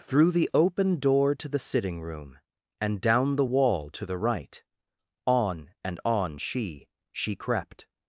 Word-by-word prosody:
Through 155 +5 +4
the 175 -1 +2
open 185 +1 +3
door 140 +1 +4
to 150 - -7
the 145 0 -2
sitting 95 -10 0
room, 75 -5 -10 0.4
and 105 -1 -1
down 125 +7 +3
the 140 -1 +3
wall 125 - +2
to 105 - -8
the 95 -1 -4
right 110 -8 -3 0.6
on 100 -11 +1
and 90 -2 -5
on 95 -10 0
she 85 - -5 0.2
she - - -2
crept. - - -5
115 Hz, 155 wpm, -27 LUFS, 90-140 Hz, 0.6 s, Through